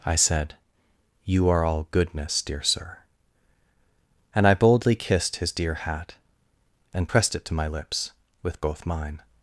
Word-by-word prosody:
I 80 - 0
said, 75 -2 +3 0.7
You 95 -1 +3
are 85 -2 +3
all 80 -1 -2
goodness, 85 -3 0
dear 70 +1 -8
sir; - - +1 1.4
and 100 -1 +5
I 100 - +9
boldly 115 +3 +5
kissed 95 -4 0
his 85 -1 -2
dear 85 -2 -3
hat, 80 +1 -8 0.8
and 90 -3 -3
pressed - - +3
it - - -7
to - - -7
my 80 -1 -2
lips 75 -1 -5 0.3
with - - -6
both 75 0 -5
mine. 80 -2 -6
80 Hz, 155 wpm, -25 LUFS, 75-90 Hz, 1.4 s, I